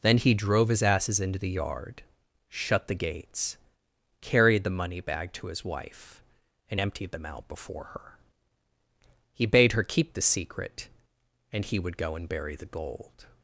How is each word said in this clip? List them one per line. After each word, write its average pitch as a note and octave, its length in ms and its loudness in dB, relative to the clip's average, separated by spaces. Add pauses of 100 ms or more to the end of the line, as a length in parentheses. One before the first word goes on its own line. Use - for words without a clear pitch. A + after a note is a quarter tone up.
Then A#2 160 6
he A#2+ 160 6
drove G#2 360 4
his A2 140 2
asses G2+ 360 4
into F#2+ 200 -2
the G2 100 -4
yard, D2+ 540 -6 (460)
shut - 380 -2
the G2 80 -2
gates, - 600 -6 (640)
carried A2+ 420 4
the G2+ 60 -2
money F2+ 300 -6
bag D#2+ 340 -6
to - 140 -10
his E2+ 160 -8
wife, - 600 -12 (460)
and G2 120 -2
emptied G2 320 -4
them D#2+ 140 -10
out D#2 220 -12
before - 460 -12
her. - 240 -14 (1160)
He A#2 120 0
bade B2 280 8
her A2 100 2
keep - 300 0
the - 80 -4
secret, - 680 -2 (640)
and G#2 140 -2
he G#2 140 -2
would F2 180 -6
go D#2+ 180 -4
and E2 120 -8
bury D2+ 280 -6
the - 100 -14
gold. - 600 -10 (180)